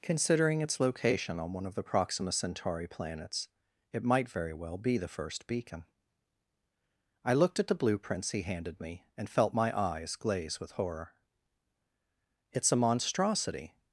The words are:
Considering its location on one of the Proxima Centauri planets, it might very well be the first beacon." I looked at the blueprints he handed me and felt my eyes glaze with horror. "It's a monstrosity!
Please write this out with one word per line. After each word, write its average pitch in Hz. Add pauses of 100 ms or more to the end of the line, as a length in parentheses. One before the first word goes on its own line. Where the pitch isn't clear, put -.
Considering 156
its 151
location 120
on 85
one 95
of 95
the -
Proxima 92
Centauri 87
planets, - (420)
it 110
might 123
very 82
well 82
be 120
the 87
first -
beacon." 113 (1400)
I 123
looked 180
at 196
the 202
blueprints 104
he 104
handed 85
me 85 (120)
and 104
felt 110
my 113
eyes 82
glaze 90
with 90
horror. 82 (1400)
"It's -
a 123
monstrosity! 120 (180)